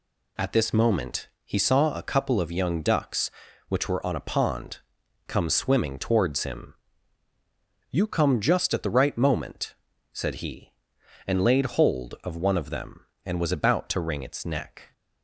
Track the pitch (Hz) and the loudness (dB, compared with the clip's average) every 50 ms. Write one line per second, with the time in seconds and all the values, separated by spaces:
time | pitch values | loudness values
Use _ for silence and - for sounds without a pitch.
0 | _ _ _ _ _ _ _ - 95 95 - 113 110 - - 107 113 117 101 71 | _ _ _ _ _ _ _ -6 -6 0 2 0 2 2 2 4 4 4 2 0
1 | 62 65 - - - _ _ _ _ _ - 101 - - 131 135 151 156 - 85 | -2 -4 -8 -10 -12 _ _ _ _ _ -4 -2 2 2 4 4 4 2 0 -4
2 | - - - 139 - - 127 101 87 78 85 90 92 90 85 82 76 110 110 85 | -8 -2 -2 -2 0 2 0 0 0 0 0 0 0 0 0 0 2 2 2 0
3 | - _ - - - - _ - - - - _ _ _ 95 92 - - 90 87 | 0 _ -6 -6 -6 -6 _ -16 -20 -20 -20 _ _ _ -2 -2 0 0 -2 -2
4 | - 90 87 71 - - - 143 131 92 65 60 55 - - - _ _ _ _ | 0 -2 -2 -2 -4 -2 0 2 2 2 0 -4 -8 -10 -14 -16 _ _ _ _
5 | _ _ _ _ _ - - 107 85 80 - - - - 135 127 85 69 67 69 | _ _ _ _ _ -2 0 0 0 2 -2 -2 2 2 2 2 2 -2 -4 -8
6 | - - 117 110 95 82 73 - - 69 60 58 - - - _ _ _ _ _ | -2 2 4 4 4 2 0 -4 -6 -6 -8 -8 -12 -16 -20 _ _ _ _ _
7 | _ _ _ _ _ _ _ _ _ _ _ _ _ _ _ _ _ _ - 147 | _ _ _ _ _ _ _ _ _ _ _ _ _ _ _ _ _ _ 0 0
8 | 214 208 - - 151 139 131 110 101 123 180 175 - - - 104 - 101 101 127 | 0 0 2 2 4 4 4 2 4 2 2 2 2 -2 -2 -2 -2 2 2 2
9 | 139 147 - 117 127 143 123 85 65 53 - - - - _ _ _ _ _ _ | 2 2 2 2 2 2 2 2 -2 -6 -8 -12 -12 -12 _ _ _ _ _ _
10 | _ _ _ - - 80 67 - - 76 - - - _ _ _ _ _ _ _ | _ _ _ -4 -4 -4 -4 -4 -8 -8 -8 -10 -16 _ _ _ _ _ _ _
11 | _ _ - - - - 95 95 92 117 127 135 131 127 - - 156 113 71 65 | _ _ -20 -12 -4 -2 0 2 4 4 4 2 2 0 2 2 2 2 2 -2
12 | 62 58 - - - 90 82 82 85 98 95 90 73 71 73 62 55 55 - - | -6 -8 -12 -8 -8 -8 -6 0 0 2 2 2 -2 -2 -6 -6 -8 -10 -14 -18
13 | _ _ _ _ _ 95 87 87 85 82 90 76 - 117 117 85 - _ - 92 | _ _ _ _ _ -4 -2 0 0 0 0 0 2 0 0 0 -4 _ -4 -2
14 | 82 82 78 69 67 - - - - 87 80 76 - - _ - - _ _ _ | -2 -2 -4 -4 -6 -8 -10 -8 -6 -4 -4 -4 -6 -10 _ -20 -20 _ _ _
15 | _ _ _ _ | _ _ _ _